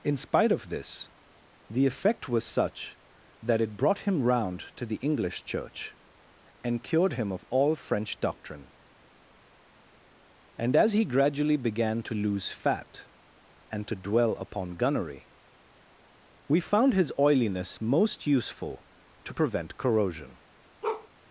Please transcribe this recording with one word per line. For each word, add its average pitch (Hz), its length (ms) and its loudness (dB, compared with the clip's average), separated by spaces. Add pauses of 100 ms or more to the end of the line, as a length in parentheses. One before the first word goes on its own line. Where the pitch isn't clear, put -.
In 147 140 0
spite 202 340 2
of 120 180 -2
this, - 400 -8 (600)
the 123 160 2
effect - 420 0
was 120 160 2
such - 540 -2 (440)
that 113 200 2
it 110 160 -2
brought 151 220 2
him 180 240 0
round 113 420 0 (100)
to 123 120 -6
the 110 80 -2
English 120 500 -2
Church, - 500 -8 (680)
and 120 200 -4
cured 170 300 2
him 107 180 -2
of 92 180 -6
all 143 260 2
French - 440 -4
doctrine. 78 500 -6 (1900)
And 120 180 0
as 196 180 6
he 208 120 2
gradually 147 520 2
began 113 460 0
to - 120 -6
lose 104 360 0
fat, - 540 -4 (640)
and 104 180 -6
to 110 80 -4
dwell 107 420 2
upon 92 380 -6
gunnery, 92 540 -2 (1160)
we 160 120 4
found 226 340 2
his 180 240 0
oiliness 120 600 2
most 139 460 0
useful 113 600 -2 (380)
to - 100 -12
prevent 104 440 -2
corrosion. 92 640 0 (920)